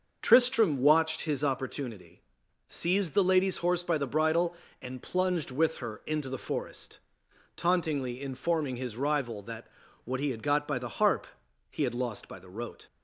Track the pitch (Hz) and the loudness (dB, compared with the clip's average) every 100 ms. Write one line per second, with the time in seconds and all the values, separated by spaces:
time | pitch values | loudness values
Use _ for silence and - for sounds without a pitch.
0 | _ _ - 247 247 - 196 139 139 160 | _ _ 8 8 8 2 2 4 6 6
1 | 160 - 165 139 143 131 131 - 127 101 | 4 -4 -2 -2 0 -2 -4 -4 -6 -8
2 | 87 92 _ _ _ _ _ - 170 190 | -14 -20 _ _ _ _ _ -4 0 0
3 | 175 196 185 185 190 - 175 180 - 156 | 2 2 4 4 2 0 0 0 0 -2
4 | 135 147 156 165 175 - - _ 127 127 | 0 2 2 2 0 -4 -20 _ -10 -10
5 | - 180 185 180 - 131 156 - 120 107 | -4 0 2 0 -2 0 0 0 -8 -8
6 | - 156 135 127 - 135 95 - - - | -4 -4 -2 -6 -2 -4 -4 -8 -10 -12
7 | _ _ _ _ _ - 170 180 160 147 | _ _ _ _ _ -2 0 2 0 -2
8 | 131 123 139 127 165 160 143 123 127 110 | -2 -4 -6 -4 0 0 0 -2 -4 -2
9 | 143 147 120 104 98 113 - - - _ | 0 0 -2 -8 -8 -10 -12 -20 -20 _
10 | - 127 143 113 143 147 143 135 120 - | -6 -2 -2 -2 0 0 0 -4 -4 2
11 | 208 120 - - _ _ _ - 131 120 | 2 2 -6 -20 _ _ _ -2 0 0
12 | 123 104 - 95 90 98 117 87 - _ | -4 -4 -8 -10 -8 -6 -6 -8 -20 _